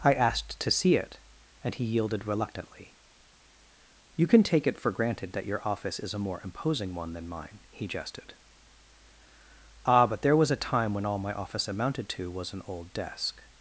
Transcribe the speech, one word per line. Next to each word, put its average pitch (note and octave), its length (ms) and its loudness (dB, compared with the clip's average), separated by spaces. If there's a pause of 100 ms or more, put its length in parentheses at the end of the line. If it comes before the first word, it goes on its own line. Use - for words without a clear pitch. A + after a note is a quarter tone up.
I C#3+ 100 6
asked B2 460 0
to - 100 -2
see E3+ 260 4
it, - 240 -6 (420)
and A#2 120 -4
he B2 100 -6
yielded A2 440 0
reluctantly G#2 720 -6 (1160)
"You E3 140 2
can A3 160 10
take D#3+ 200 2
it B2+ 140 0
for G#2+ 140 0
granted G#2+ 420 -2
that - 140 -4
your G2+ 200 -4
office G2+ 320 -4
is G2 140 -8
a G#2 80 -4
more F#2+ 220 -4
imposing G2+ 500 -4
one E2 200 -6
than E2+ 140 -10
mine," E2+ 340 -12 (100)
he - 160 -8
jested - 480 -10 (1500)
"Ah, B2 180 8
but G#2+ 160 -4
there C#3+ 160 6
was D3+ 140 6
a C3 120 -2
time A2+ 300 0
when G2+ 140 -2
all G#2 100 0
my G2 160 -4
office G#2 340 -4
amounted A2 420 -4
to F2+ 200 -6
was F2+ 240 -6
an F#2+ 140 -8
old F2 260 -10
desk. - 480 -6 (200)